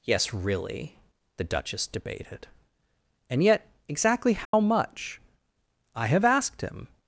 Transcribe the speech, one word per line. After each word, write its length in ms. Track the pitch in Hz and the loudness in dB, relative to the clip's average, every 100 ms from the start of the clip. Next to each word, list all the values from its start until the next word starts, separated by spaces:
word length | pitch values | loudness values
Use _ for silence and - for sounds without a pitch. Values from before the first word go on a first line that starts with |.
"Yes 300 | - 101 - | 0 0 0
really." 640 | 101 95 95 - 107 151 - _ _ _ - | -2 -2 -2 -4 -8 -10 -14 _ _ _ -10
The 60 | |
Duchess 440 | 85 76 - - - | -4 -4 -4 -8 -6
debated. 600 | - - - - - - - _ _ _ _ _ _ _ | -6 -8 -10 -12 -14 -18 -20 _ _ _ _ _ _ _
"And 140 | 127 | 2
yet 240 | 196 214 - _ - | 4 4 0 _ -10
exactly 460 | 147 220 240 247 | 0 2 2 2
how 260 | 202 - 214 | 0 2 2
much?" 600 | 208 220 - - - - _ _ _ _ _ _ _ | 4 2 -2 -8 -14 -16 _ _ _ _ _ _ _
"I 120 | 120 113 | -4 2
have 180 | 165 | 4
asked 360 | 240 269 - - | 4 4 0 -6
him." 280 | - - - _ | -10 -8 -16 _